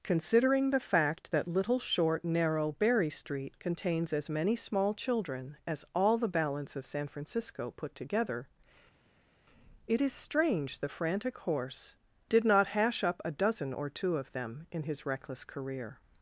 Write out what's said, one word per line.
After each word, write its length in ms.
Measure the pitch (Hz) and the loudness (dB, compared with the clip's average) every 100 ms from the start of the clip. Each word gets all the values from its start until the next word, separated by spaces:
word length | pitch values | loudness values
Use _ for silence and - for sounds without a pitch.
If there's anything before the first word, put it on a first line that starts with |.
Considering 680 | - 170 - 226 262 269 269 | 2 0 4 4 6 4 4
the 80 | 262 | 0
fact 520 | - 180 151 165 - | 4 4 4 0 -2
that 180 | 156 175 | -2 0
little 300 | 170 190 254 | 0 2 0
short 440 | - - 160 160 | 0 2 2 2
narrow 480 | 170 165 165 156 151 | 0 2 2 2 -2
Berry 400 | 147 214 247 156 | 2 2 4 2
street 480 | - - 139 135 _ | -2 -6 -6 -6 _
contains 560 | 180 175 185 165 165 | -4 -2 0 0 0
as 160 | 151 151 | -2 -2
many 260 | 156 175 233 | 0 0 0
small 380 | - 196 202 | 0 0 0
children 640 | 208 - 233 190 131 131 147 - | 0 -2 -2 -2 -6 -8 -10 -8
as 180 | 151 - | -6 -4
all 260 | 175 202 233 | 2 2 2
the 100 | 226 | 2
balance 480 | 170 151 143 139 139 | 0 0 -2 -6 -8
of 100 | - | -6
San 220 | 147 147 | -6 -6
Francisco 640 | 147 151 233 - - 123 | -8 -6 -4 -4 -6 -8
put 240 | - 147 - | -6 -10 -8
together, 520 | 135 208 226 120 131 _ _ - - _ _ _ _ _ _ - - - - | -4 -2 -2 -4 -8 _ _ -20 -20 _ _ _ _ _ _ -20 -20 -20 -2
it 120 | 233 | 0
is 120 | 277 | 2
strange 680 | - - 294 330 180 139 - | 0 0 2 2 2 -2 -4
the 80 | 147 | -6
frantic 500 | - 160 196 254 - | -2 -2 0 -4 -6
horse 580 | - 147 131 - - - _ _ _ | -2 0 -2 -8 -16 -18 _ _ _
did 160 | 226 | 4
not 240 | 220 196 196 | 6 4 4
hash 340 | 214 226 - | 2 2 2
up 180 | 180 185 | -2 -2
a 80 | 170 | -6
dozen 400 | 147 202 226 135 | 0 0 0 -4
or 180 | 127 143 | -4 -6
two 280 | - 185 156 | -2 0 0
of 140 | 131 | -2
them 340 | 131 117 131 160 | -6 -6 -8 -8
in 120 | 170 | -6
his 240 | 147 143 143 | -4 -4 -4
reckless 360 | 131 - 127 | -4 -6 -10
career. 560 | - 143 135 135 110 120 _ _ | -8 -8 -6 -6 -8 -12 _ _